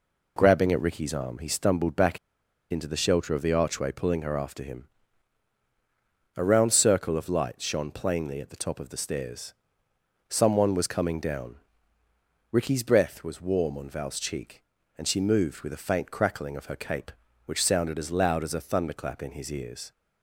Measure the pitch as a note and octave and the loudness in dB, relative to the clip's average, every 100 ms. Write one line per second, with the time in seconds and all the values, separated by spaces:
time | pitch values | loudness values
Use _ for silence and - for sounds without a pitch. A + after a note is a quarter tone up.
0 | _ _ _ - F#2+ F#2 F#2 E2 E2+ - | _ _ _ 4 6 6 4 2 0 -2
1 | D2+ D2+ B1+ A#1+ D2+ - G2+ F2+ E2+ D2 | -6 -4 -6 -8 -6 0 2 2 0 4
2 | F2+ - _ _ _ _ _ E2 D2+ D#2 | 2 2 _ _ _ _ _ -6 -4 -2
3 | - F2 - D2+ D#2+ E2 D#2+ - C#2 - | 2 2 2 -2 0 2 0 -2 -6 -2
4 | F2+ E2+ D2+ D2 C#2 - C#2 B1+ C#2 _ | -2 -2 -2 -4 -6 -10 -10 -12 -16 _
5 | _ _ _ _ _ _ _ _ _ _ | _ _ _ _ _ _ _ _ _ _
6 | _ _ _ - F2+ A2 A2+ - A2+ F#2+ | _ _ _ -4 4 6 6 6 6 4
7 | - D#2+ E2 F2 C2 - - D#2 D2 - | 2 -4 0 0 0 -4 -4 -4 -4 -4
8 | G2 E2+ D2+ C#2 C#2 - - D#2 C#2+ E2 | -2 -2 -2 -8 -10 -8 -8 -8 -10 -10
9 | - D2 B1 A#1+ - _ _ _ _ _ | -4 -4 -6 -10 -16 _ _ _ _ _
10 | _ _ _ - A2 G#2 G2+ F#2 - - | _ _ _ 4 4 6 4 2 0 0
11 | E2+ E2 D#2+ C#2 B1 A#1+ _ _ _ _ | -2 -2 -4 -6 -8 -16 _ _ _ _
12 | _ _ _ _ _ A#2 - C3 A2+ A#2 | _ _ _ _ _ 0 2 -2 6 4
13 | F2 - E2 D2 F2 F#2+ D#2+ C#2 C#2 D2+ | 4 -4 -12 -8 0 2 0 -4 -8 -8
14 | C#2 - - D2 A#1+ - _ _ _ - | -8 -6 -6 -6 -10 -20 _ _ _ -8
15 | D#2 G2 G2 A2 E2 - D2+ C#2+ - F#2 | -2 0 4 4 2 -2 -10 -8 -2 -2
16 | - - G2+ - C#2+ C#2+ - C#2+ - D2 | -2 -2 -2 -2 -8 -8 -10 -12 -6 -6
17 | - - _ _ - D#2+ - F#2 E2 D#2+ | -6 -20 _ _ -8 -2 2 2 2 -4
18 | D2+ F2 F#2 E2 D#2 D#2+ - F#2+ E2 - | -2 2 2 2 -2 -6 -2 -2 -2 -6
19 | C#2 - C#2 C#2+ C#2 D2 A#1+ B1 - _ | -8 -8 -10 -10 -8 -8 -8 -12 -16 _
20 | _ _ | _ _